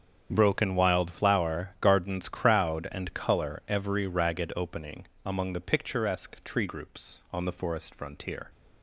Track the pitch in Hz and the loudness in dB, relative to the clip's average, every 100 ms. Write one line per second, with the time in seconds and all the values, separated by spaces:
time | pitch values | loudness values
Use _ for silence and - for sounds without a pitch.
0 | _ _ _ 92 104 98 98 92 92 90 | _ _ _ 4 4 4 0 4 4 4
1 | 87 - 101 98 82 80 92 - 104 98 | 2 2 4 4 2 -2 -6 2 4 4
2 | 90 95 - - 120 107 85 80 78 98 | 2 -6 -6 0 4 4 2 -2 -4 -6
3 | 92 - - 95 73 76 - 104 98 101 | -6 -4 0 0 0 -6 -4 -2 0 -2
4 | 98 87 85 85 80 87 90 85 76 - | 0 0 0 0 -4 -4 -4 -6 -10 -12
5 | - - 98 95 92 87 - 156 - 123 | -16 -10 -4 -2 -2 -4 -2 -2 -2 -2
6 | 107 92 - - - - 98 76 - - | -2 -2 -8 -14 -6 -4 -2 -6 -12 -12
7 | - - _ 90 90 - 87 80 - - | -14 -16 _ -4 -4 -2 -4 -4 -8 -10
8 | 71 73 - 82 - - _ - | -12 -10 -10 -8 -12 -18 _ -20